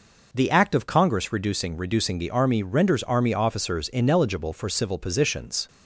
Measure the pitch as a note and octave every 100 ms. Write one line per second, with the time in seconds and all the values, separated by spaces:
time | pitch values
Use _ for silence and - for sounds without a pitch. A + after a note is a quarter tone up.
0 | _ _ _ A#2+ C3 D#3+ G3 C#3 - D#3
1 | F3+ G#2 - G#2+ G2+ F#2+ F2+ D#2+ F#2 A2
2 | - F2+ E2+ A#2+ C3+ A2+ F#2+ B2 F#3+ C3+
3 | - B2 A#2+ G2+ A2+ - - E2+ - -
4 | B2 F3 B2 F#2 D#2+ - G#2 - G#2+ F#2
5 | F#2+ F#2 D3 D#2 A#1+ - - -